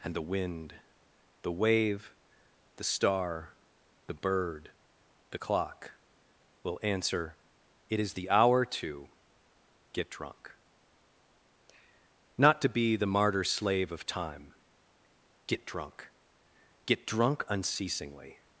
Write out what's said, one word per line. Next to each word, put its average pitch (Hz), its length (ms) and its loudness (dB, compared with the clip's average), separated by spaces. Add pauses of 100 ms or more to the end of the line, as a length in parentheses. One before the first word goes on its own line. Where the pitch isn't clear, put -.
and 82 120 -4
the 85 60 -2
wind, 82 540 -4 (640)
the 87 100 -2
wave, 107 640 2 (600)
the - 80 -10
star, 90 720 0 (500)
the 85 60 -6
bird, 87 580 -2 (600)
the - 80 -10
clock 87 540 -2 (720)
will 87 200 -4
answer, 92 540 -2 (520)
"It 110 100 0
is 104 140 -2
the 92 160 -8
hour 123 360 6
to 71 440 -8 (840)
get 87 160 -2
drunk!" - 460 -14 (1800)
Not 147 240 6
to 135 80 2
be 117 260 2
the 104 100 2
martyr 98 380 4
slave 95 480 0
of 82 140 -10
Time, 76 500 -6 (920)
get - 180 -4
drunk; - 460 -10 (760)
get - 220 2
drunk 120 400 2
unceasingly. 73 960 -6 (200)